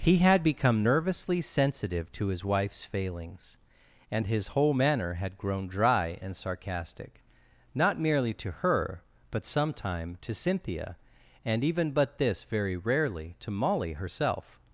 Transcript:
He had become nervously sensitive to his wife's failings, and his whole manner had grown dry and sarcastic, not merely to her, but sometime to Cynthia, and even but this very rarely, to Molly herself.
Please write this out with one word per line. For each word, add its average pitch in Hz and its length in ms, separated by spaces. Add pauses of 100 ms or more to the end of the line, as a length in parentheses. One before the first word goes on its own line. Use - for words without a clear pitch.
He 180 140
had 185 240
become 131 420
nervously 165 600
sensitive 98 720
to 101 140
his 92 180
wife's 98 400
failings, 90 720 (520)
and 110 180
his 107 200
whole 147 240
manner 131 440
had 95 220
grown 95 300
dry 95 540
and 95 120
sarcastic, - 880 (540)
not 170 240
merely 143 360
to 95 160
her, 92 500 (280)
but 110 160
sometime 87 760
to 113 120
Cynthia, 95 640 (480)
and 117 220
even 160 260
but 139 260
this 120 280
very 98 320
rarely, 98 600
to - 120
Molly 113 400
herself. 90 720 (120)